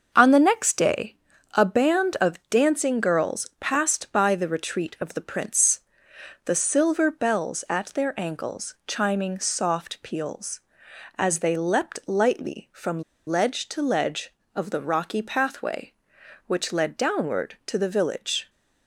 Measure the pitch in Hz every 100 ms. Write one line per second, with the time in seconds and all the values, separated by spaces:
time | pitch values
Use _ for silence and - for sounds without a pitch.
0 | _ - 254 285 330 440 - - - -
1 | - _ _ _ _ - 202 240 285 349
2 | 381 - 180 160 _ 220 302 294 269 247
3 | 202 165 - - - _ - 277 311 -
4 | - 208 196 190 175 160 - - 165 -
5 | 170 - - 175 - - - - _ _
6 | _ - - - - 175 - 277 330 320
7 | 311 311 233 214 160 - - 175 - -
8 | 277 - 170 160 120 - - - - -
9 | 202 202 190 185 - - 180 170 - -
10 | - 156 151 - - - _ _ - -
11 | - - 190 165 170 165 170 226 320 -
12 | - 196 226 - - - _ - - 165
13 | - _ - 170 233 - - - 285 175
14 | 151 151 - _ _ - 180 151 139 160
15 | 170 - 220 269 269 - - - - _
16 | _ _ - - _ 180 - 170 156 -
17 | 269 403 160 101 78 - - 196 190 202
18 | 160 - - - - _ _ _